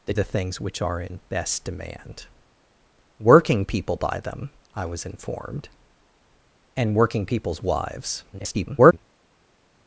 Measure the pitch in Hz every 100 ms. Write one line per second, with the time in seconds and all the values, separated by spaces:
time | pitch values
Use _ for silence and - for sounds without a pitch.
0 | - 101 - 104 92 - 101 - 87 85
1 | 87 95 _ 92 - - - 85 85 -
2 | - - - - _ _ _ _ _ _
3 | _ _ 110 156 165 117 98 101 - 85
4 | - 90 - - 139 - _ 107 85 85
5 | - - - - - 147 - - _ _
6 | _ _ _ _ _ _ _ - 113 104
7 | 117 113 95 113 87 85 92 78 - -
8 | - - - 98 95 107 90 139 139 -
9 | _ _ _ _ _ _ _ _